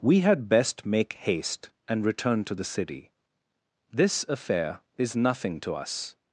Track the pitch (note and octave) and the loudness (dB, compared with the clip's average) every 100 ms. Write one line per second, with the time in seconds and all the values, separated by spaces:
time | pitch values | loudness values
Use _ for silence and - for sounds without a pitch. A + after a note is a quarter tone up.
0 | A2+ F#3+ F#3 E3+ G#2 A2 C3 - G2+ G#2+ | 6 4 6 2 4 4 4 -4 0 0
1 | A2 - - E2+ - - - _ - A2+ | 0 -2 -2 -2 -4 -10 -14 _ -4 0
2 | G#2 G#2+ B2+ A2+ G2+ F#2 F2+ - F2 C2+ | 0 0 0 0 -2 -6 -4 -4 -4 -8
3 | - _ _ _ _ _ _ _ _ A2 | -14 _ _ _ _ _ _ _ _ 0
4 | G3 - - C#3 - F2+ D#2+ - _ - | 0 0 -4 -6 0 0 0 -6 _ -4
5 | B2 A#2 B2 B2 G2 D#2+ - D2+ C#2 - | -2 0 0 0 -4 -6 -6 -6 -8 -10
6 | - _ _ | -12 _ _